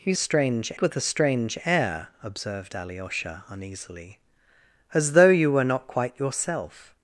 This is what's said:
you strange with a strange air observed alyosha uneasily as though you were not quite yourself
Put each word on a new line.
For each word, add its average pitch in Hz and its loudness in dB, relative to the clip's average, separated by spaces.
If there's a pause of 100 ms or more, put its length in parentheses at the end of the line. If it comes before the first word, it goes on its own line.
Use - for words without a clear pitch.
you 190 0
strange 127 0
with 175 0
a 135 -2
strange 127 0
air 110 0 (120)
observed 101 -8
alyosha 90 -8
uneasily 95 -14 (760)
as 147 2
though 180 10
you 160 4
were 135 4
not 127 0
quite 123 -4
yourself 139 -6 (100)